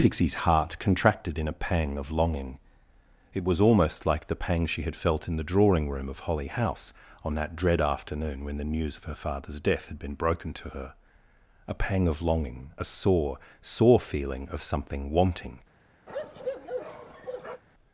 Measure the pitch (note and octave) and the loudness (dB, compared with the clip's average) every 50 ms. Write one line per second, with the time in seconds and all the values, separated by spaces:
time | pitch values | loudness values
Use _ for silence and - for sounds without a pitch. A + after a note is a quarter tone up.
0 | A2+ A2+ - - F2+ D#2 - - - F2 E2 D#2+ D2+ - - - - G2+ F#2 - | 4 4 4 4 2 2 2 0 2 4 4 4 2 0 -6 -2 2 2 2 6
1 | - A2 - - - F#2 D2+ D#2 D#2 D2+ D#2 - - - F#2+ E2 D#2+ C#2+ C#2+ C#2+ | 6 4 4 4 -6 -6 -6 -4 -4 -4 -4 -6 -4 0 0 0 0 0 -4 -6
2 | C#2 C#2+ D#2 D#2+ E2 E2+ D#2 C#2 C2+ B1+ C2 - _ - _ _ _ _ _ _ | -6 -4 0 0 2 2 0 -4 -6 -10 -12 -16 _ -20 _ _ _ _ _ _
3 | _ _ _ _ _ _ - G2 F2 F#2 F2 - G#2 A2+ A#2 G2+ E2 D#2 - - | _ _ _ _ _ _ -8 -2 0 2 4 6 6 6 8 6 4 4 0 -2
4 | - E2+ D2+ D#2+ - - E2 - - - F2 E2+ E2 D#2 - - C2+ D2+ D2+ - | 0 0 0 0 -2 -6 -6 -4 -2 -2 0 0 0 0 -2 -4 -4 -6 -6 -2
5 | - - D#2 D2+ - - E2+ D#2 D2+ D2+ F2 G2 G#2 G2+ F#2 D#2+ D2+ C#2+ C#2 C2+ | 0 0 0 0 -2 -4 -4 -4 -4 0 4 4 6 6 6 4 2 -2 -4 -6
6 | C2+ C2+ C2+ - - - E2 D2+ C#2+ C2 - B2+ A#2 F#2 - - - - - - | -6 -8 -10 -8 -4 -4 -4 -4 -4 -6 -4 -2 -2 -2 -2 -4 -8 -10 -10 -12
7 | - - - - - D#2 D2+ D2+ D2+ D2+ E2 D#2+ F2+ F2 E2+ D2+ D2+ D2 C#2+ - | -20 -20 -20 -10 -6 -4 -4 -4 -4 -6 -4 0 2 2 4 4 2 0 0 -4
8 | - - D#2 D2+ D#2 D#2 C#2 C2+ C#2+ C#2+ D2 D2 D2 D2+ D#2 D#2+ D#2+ D2+ - - | -6 -8 -6 -4 -4 -4 -6 -6 -8 -8 -6 -6 -4 -2 -2 -2 -2 -4 -6 -8
9 | - E2 D2+ - - D#2+ C#2 C#2+ - - D2 D2+ - G2+ E2+ - - - D#2 C#2+ | -10 -10 -10 -6 -6 -6 -6 -6 -8 -10 -10 -2 0 0 0 0 -2 -10 -12 -10
10 | - D2 C#2+ - E2 E2 E2+ - - D#2+ D2+ - - D2+ - C#2+ C2 - - _ | -8 -10 -6 0 0 0 0 0 -4 -8 -8 -8 -10 -10 -10 -10 -10 -12 -14 _
11 | _ _ _ _ _ _ _ _ _ _ _ _ _ - G2+ - - - G2 F#2+ | _ _ _ _ _ _ _ _ _ _ _ _ _ -10 -4 -4 -2 0 2 2
12 | F#2 E2+ D2+ D2 E2+ E2 E2 E2 D2+ B1 B1 B1+ C2 C#2+ - - F#2 - - - | 2 2 0 0 0 0 0 0 -2 -4 -8 -14 -16 -18 -10 -4 0 2 2 4
13 | - G#2 F#2 E2+ D2+ C#2+ C2 - - - - _ - - - - A2+ A#2 B2 G#2+ | 4 4 4 4 2 0 -4 -8 -14 -20 -20 _ 0 0 4 6 8 8 8 8
14 | - - - D2 C#2 C#2 C2 C2 C#2 D2 E2 D2+ - - - D2+ C#2 - D2 C#2 | 4 -2 -6 -4 -4 -4 -6 -8 -8 -8 -8 -6 -4 -2 -2 -4 -4 -4 -8 -8
15 | C#2 C#2+ D2+ E2 F#2 F#2 F2 - - B1 B1 B1 - _ _ _ _ _ _ _ | -6 0 2 4 4 4 2 -2 -8 -10 -14 -14 -20 _ _ _ _ _ _ _
16 | _ - - C#5+ D5+ - - - C5 B4 C5+ D4+ - E4 B4 - - - - - | _ -10 -10 -10 -10 -10 -16 -8 -8 -6 -6 -6 -8 -8 -8 -8 -8 -10 -16 -16
17 | - - - - - B4 B4 B4 - - B4 - _ _ _ _ _ _ | -18 -20 -20 -16 -12 -12 -12 -10 -12 -14 -14 -16 _ _ _ _ _ _